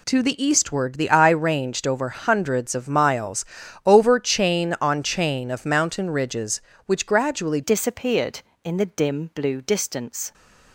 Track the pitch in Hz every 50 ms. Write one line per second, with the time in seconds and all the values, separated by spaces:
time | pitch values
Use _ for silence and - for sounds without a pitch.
0 | _ - 262 262 240 277 - - 269 285 302 - - - 147 139 131 127 131 143
1 | 156 - - 160 156 160 170 156 156 165 160 143 131 127 120 - - 139 131 127
2 | 131 123 - - - - 226 208 185 143 127 127 120 - - 127 123 139 143 147
3 | 151 143 135 117 107 98 95 - - - - - - - - - _ 190 202 220
4 | 214 240 247 247 - - - - 202 180 175 170 170 170 175 - - 147 147 147
5 | 139 - - 190 175 151 139 131 123 123 127 123 - 151 147 151 160 170 - -
6 | 190 180 156 143 131 123 - 117 110 107 - - _ _ - _ _ - 190 185
7 | - - 214 214 262 302 285 - 180 156 151 147 139 - 220 202 - 247 - -
8 | - 254 233 165 120 - - - _ _ _ _ _ 170 170 185 208 180 _ -
9 | 151 143 139 147 160 165 _ 151 143 139 135 131 131 - 208 196 - - - 131
10 | 240 233 - - - - _ _ _ _ _ _ _ _